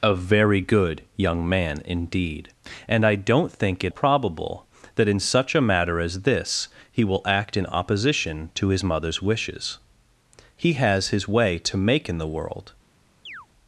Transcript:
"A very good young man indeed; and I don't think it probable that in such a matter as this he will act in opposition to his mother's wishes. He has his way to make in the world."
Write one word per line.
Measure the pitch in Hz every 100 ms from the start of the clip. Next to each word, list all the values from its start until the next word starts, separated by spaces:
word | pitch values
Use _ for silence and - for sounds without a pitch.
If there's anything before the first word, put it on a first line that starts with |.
"A | 110
very | 92 87 104 107 98
good | 90 107 87 78 - -
young | 92 85 85
man | 95 82 73
indeed; | - 87 82 95 85 76 - _ - - -
and | 113 110
I | 104
don't | 98 127 175
think | - 101 90
it | 92
probable | - 139 143 110 78 - - _ _ - -
that | 104
in | 101
such | - 127 139
a | 160
matter | 117 90 87 85
as | 85 92
this | 135 110 - - - - -
he | -
will | 107 95
act | 101 98 107 104
in |
opposition | 87 85 - 104 127 151 - 78 82
to | - 98
his | 95
mother's | 95 80 82 80
wishes. | 95 110 - - - - _ _ _ _ _ - _
He | _ 170
has | 139 120 98 -
his | 104 101
way | 110 110 87
to | - 98
make | 101 151 -
in | 85
the | 78
world." | 78 82 - - _ _ _ _ _ 880 1077 1017 _